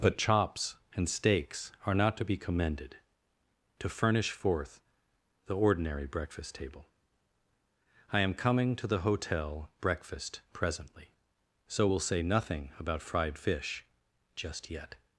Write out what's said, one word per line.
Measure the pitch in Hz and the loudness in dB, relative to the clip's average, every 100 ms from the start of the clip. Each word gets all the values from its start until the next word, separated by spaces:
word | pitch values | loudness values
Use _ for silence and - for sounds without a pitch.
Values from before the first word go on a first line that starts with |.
But | 101 - | 4 4
chops | - 107 92 - - - _ | 4 4 4 -2 -8 -8 _
and | - 87 | -2 -2
steaks | - 107 95 73 - - - | 2 4 4 2 -10 -12 -6
are | - | 0
not | 98 107 - | 4 4 2
to | |
be | 104 95 | -2 -2
commended | - 87 82 73 73 - _ _ _ _ _ _ _ _ | 0 0 2 -2 -8 -16 _ _ _ _ _ _ _ _
to | 92 | -8
furnish | - 113 113 104 | 2 4 4 0
forth | - 98 82 69 - _ _ _ _ _ _ - | 0 0 0 -2 -14 _ _ _ _ _ _ -6
the | |
ordinary | 98 107 87 80 71 | 2 4 4 0 -4
breakfast | 69 82 73 - 80 | -4 -6 -6 -10 -14
table. | - - 73 - _ _ _ _ _ _ _ _ _ _ _ _ | -12 -12 -14 -20 _ _ _ _ _ _ _ _ _ _ _ _
I | 104 | 2
am | 95 | 2
coming | 90 123 123 127 | 2 2 4 2
to | 120 | 0
the | 107 101 | 0 2
hotel | 95 104 - 85 76 76 78 _ | 2 0 0 -2 -2 -6 -10 _
breakfast | 92 87 - 76 - - _ | -2 -2 -4 -10 -10 -12 _
presently, | - 87 82 71 - - _ _ _ _ _ _ | -4 -2 -2 -10 -20 -20 _ _ _ _ _ _
so | - | 2
will | 101 95 | 2 2
say | - 92 | 0 -2
nothing | 85 110 - 78 69 - | 2 0 0 -8 -8 -8
about | 80 78 | -4 -4
fried | - 85 80 71 | -2 -2 -2 -2
fish | - 78 - - _ _ _ _ _ | -2 -2 -4 -10 _ _ _ _ _
just | - 80 - - | -10 -10 -10 -10
yet. | 78 73 - _ | -12 -12 -18 _